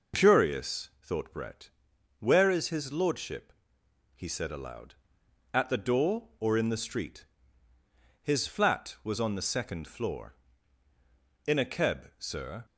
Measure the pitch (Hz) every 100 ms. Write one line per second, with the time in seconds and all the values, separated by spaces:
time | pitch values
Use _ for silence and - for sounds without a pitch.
0 | _ - 196 180 82 67 - - - _
1 | - 80 - 76 57 - - _ _ _
2 | _ _ 107 170 196 180 - 160 139 147
3 | 180 - - 67 - _ _ _ _ _
4 | _ _ 85 - 80 73 64 58 58 -
5 | _ _ _ _ _ 127 - 123 98 123
6 | 160 226 - _ 110 110 113 113 - 120
7 | 78 - - _ _ _ _ _ _ _
8 | _ _ - 143 - - 202 107 - -
9 | 107 104 113 98 - 127 117 87 76 -
10 | 110 67 53 _ _ _ _ _ _ _
11 | _ _ _ _ - 147 127 - 147 71
12 | - _ - 78 64 92 117